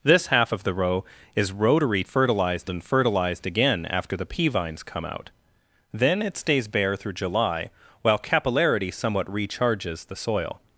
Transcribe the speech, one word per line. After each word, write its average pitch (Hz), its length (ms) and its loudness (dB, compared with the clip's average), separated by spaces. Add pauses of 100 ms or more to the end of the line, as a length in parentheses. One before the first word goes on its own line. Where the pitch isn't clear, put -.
This 170 240 6
half 120 240 4
of 101 120 -4
the 95 100 -2
row 92 320 0 (300)
is 101 160 0
rotary 110 560 2
fertilized 98 640 0
and 90 140 -6
fertilized 101 640 0
again 95 400 0
after 92 280 -4
the 87 120 -6
pea 170 200 -2
vines 87 360 -2
come 82 220 -8
out. - 260 -10 (600)
Then 143 300 0
it 214 160 -4
stays 135 300 0
bare 101 280 0
through 95 180 -8
July 90 580 -2 (320)
while 107 160 4
capillarity 131 760 0
somewhat 101 340 -2
recharges 101 800 -2
the 95 80 -12
soil. - 460 -4 (160)